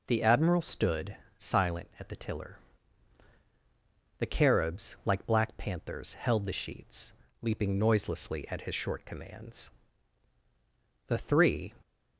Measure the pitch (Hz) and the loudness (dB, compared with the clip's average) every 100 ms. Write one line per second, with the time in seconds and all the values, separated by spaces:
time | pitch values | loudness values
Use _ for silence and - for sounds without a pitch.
0 | - 113 110 123 165 175 - - 95 80 | 2 4 6 6 6 2 0 0 0 0
1 | 85 - - _ - 107 90 85 87 - | -4 -12 -20 _ 0 2 2 -2 -8 -14
2 | - - - 78 78 - - _ _ _ | -12 -10 -8 -8 -10 -16 -20 _ _ _
3 | _ _ - _ _ _ _ _ _ _ | _ _ -20 _ _ _ _ _ _ _
4 | _ _ 113 - 147 107 82 90 - - | _ _ -4 4 4 4 2 -4 -8 -4
5 | 113 98 - 110 110 - - 87 - 76 | -2 -2 2 2 2 -4 -6 -6 -6 -8
6 | 64 - - 110 98 - - - - - | -8 -4 0 0 0 -6 -8 -12 -8 -6
7 | - - - _ 117 107 101 98 107 110 | -6 -10 -20 _ -2 0 0 2 4 4
8 | - 80 - 78 - 90 - - - 80 | 2 -2 -2 -4 -4 -6 -4 -4 -4 -6
9 | - 78 80 110 110 - - - _ _ | -8 -12 -12 -14 -10 -6 -8 -10 _ _
10 | _ _ _ _ _ _ _ _ _ _ | _ _ _ _ _ _ _ _ _ _
11 | _ 117 - 147 170 78 90 - _ _ | _ -4 2 4 4 2 -8 -14 _ _
12 | _ | _